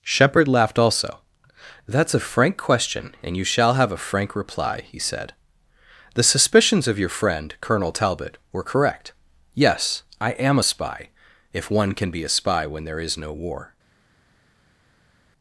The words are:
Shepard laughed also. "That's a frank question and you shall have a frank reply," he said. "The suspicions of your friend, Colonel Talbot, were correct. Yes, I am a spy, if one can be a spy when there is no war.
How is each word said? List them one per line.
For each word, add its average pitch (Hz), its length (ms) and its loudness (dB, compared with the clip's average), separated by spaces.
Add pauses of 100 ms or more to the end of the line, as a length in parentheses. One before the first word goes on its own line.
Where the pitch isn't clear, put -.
Shepard 143 440 0
laughed 120 320 2
also. - 400 0 (680)
"That's 139 280 0
a 123 40 2
frank - 380 0
question - 680 -2
and 85 140 -4
you 95 60 -4
shall 117 320 4
have 127 160 4
a 87 160 -8
frank 98 280 -2
reply," - 460 -4
he - 180 -16
said. - 340 -6 (840)
"The 120 80 4
suspicions - 640 6
of 104 120 0
your 90 100 0
friend, 78 520 -2
Colonel 98 300 0
Talbot, 87 460 -2 (140)
were 95 120 -6
correct. - 500 -2 (400)
Yes, - 500 2 (160)
I 113 140 -2
am 135 260 2
a 107 40 2
spy, - 480 -4 (440)
if - 180 -4
one 101 220 2
can 95 180 -4
be 82 120 -6
a 76 60 -6
spy 85 380 0
when 78 180 -8
there 80 140 -6
is 82 180 -6
no 76 160 -10
war. 78 400 -10 (1700)